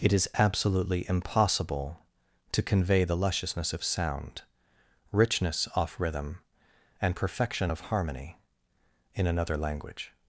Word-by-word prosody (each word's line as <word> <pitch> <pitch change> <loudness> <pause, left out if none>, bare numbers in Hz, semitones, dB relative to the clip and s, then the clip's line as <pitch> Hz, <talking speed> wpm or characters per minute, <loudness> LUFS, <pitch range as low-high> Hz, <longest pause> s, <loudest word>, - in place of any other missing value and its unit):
It 105 - +4
is 100 -2 +5
absolutely 95 -3 +2
impossible 90 -6 +1 0.5
to - - +2
convey 95 -1 +4
the 85 -1 0
lusciousness 90 0 -1
of - - -6
sound, - - -2 0.7
richness 100 -7 +3
off - - -1
rhythm, 75 -4 -4 0.6
and 90 -1 +1
perfection 95 -1 -1
of 80 +1 -3
harmony 85 - -4 0.8
in 95 - 0
another 85 -2 0
language." 75 -5 -6
90 Hz, 115 wpm, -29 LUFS, 80-100 Hz, 0.8 s, is